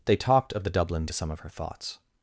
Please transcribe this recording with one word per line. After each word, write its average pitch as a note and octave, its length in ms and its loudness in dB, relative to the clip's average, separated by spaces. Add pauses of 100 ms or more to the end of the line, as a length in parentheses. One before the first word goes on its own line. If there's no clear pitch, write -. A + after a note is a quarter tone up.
They G#2+ 100 6
talked C3 380 4
of G2+ 100 -4
the F#2+ 80 -2
Dublin E2+ 340 0
To D#2+ 100 -4
some - 180 -4
of D#2+ 120 -8
her - 80 -14
thoughts. - 500 -10 (240)